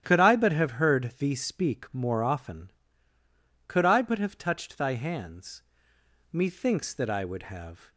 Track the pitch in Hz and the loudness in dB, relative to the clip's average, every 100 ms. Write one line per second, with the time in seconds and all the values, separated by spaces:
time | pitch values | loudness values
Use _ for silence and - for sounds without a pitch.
0 | - 175 190 233 220 156 156 120 156 135 | 4 6 6 6 2 2 -2 2 2 2
1 | 123 - 143 131 - - 175 - - 127 | 0 -4 -4 -4 -8 -2 -2 -2 -8 -6
2 | 120 113 117 143 - 82 92 _ _ _ | -2 0 0 -2 -6 -14 -16 _ _ _
3 | _ _ _ _ _ _ - 180 175 226 | _ _ _ _ _ _ -2 2 4 4
4 | 233 220 202 - 175 165 - - 139 123 | 2 -2 -2 -4 -6 -6 -8 -6 -4 -4
5 | 147 165 85 85 - - _ _ _ _ | -6 -8 -10 -16 -18 -20 _ _ _ _
6 | _ _ _ 165 185 - 254 208 - - | _ _ _ -2 -2 0 0 0 -2 -6
7 | 117 101 95 92 - 92 85 85 - | -4 -2 -4 -8 -10 -12 -14 -16 -20